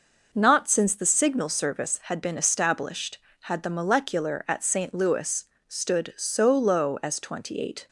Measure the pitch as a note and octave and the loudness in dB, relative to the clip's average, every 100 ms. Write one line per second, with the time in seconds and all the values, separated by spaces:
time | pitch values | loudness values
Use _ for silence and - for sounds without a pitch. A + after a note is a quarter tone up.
0 | _ _ _ G#3+ A3 C#4+ - - G3+ - | _ _ _ 4 6 6 4 2 2 0
1 | F3 - D4+ C4 D#3 - D3 C#3 B2 - | 0 2 2 0 -2 -2 -2 -2 -4 -4
2 | - E3+ F3 E3+ - - E3 D#3+ C#3 - | -4 -4 -4 0 0 2 2 0 -2 -6
3 | - - _ _ - E3+ F3 E3+ F3 B3+ | -10 -12 _ _ -6 -4 -4 -4 2 2
4 | C4+ F3 D#3 D3 - - - F#3+ F#3 F3+ | 2 -2 -2 -4 -4 -2 0 -2 -2 0
5 | F#3 D3+ - - - _ _ - - F3 | 2 2 0 -6 -8 _ _ -8 -2 -2
6 | E3 - - - A3+ C#4 A3 F3 C#3+ C3+ | -2 -8 -6 2 4 4 2 2 0 -2
7 | D3+ - - D#3+ - D#3 - - - | -6 -6 -8 -12 -8 -6 -6 -10 -16